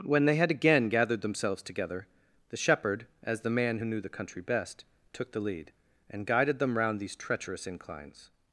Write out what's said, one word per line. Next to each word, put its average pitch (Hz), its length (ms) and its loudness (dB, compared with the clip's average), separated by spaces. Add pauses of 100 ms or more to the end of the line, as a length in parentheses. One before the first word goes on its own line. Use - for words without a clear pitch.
When 143 220 4
they 151 100 6
had 165 160 2
again 143 380 4
gathered 113 320 2
themselves 104 400 -2
together, 92 460 -6 (420)
the 117 80 -10
shepherd, 117 500 2 (160)
as 113 180 -4
the 117 80 -2
man 117 300 0
who 107 80 -4
knew 110 160 -2
the 95 80 -8
country - 320 -8
best, 107 440 -6 (280)
took - 200 -8
the 110 80 -2
lead, 92 320 -6 (360)
and 101 180 -8
guided 135 320 2
them 127 200 0
round 110 200 0
these 101 180 -8
treacherous - 500 -6
inclines. 82 640 -14 (220)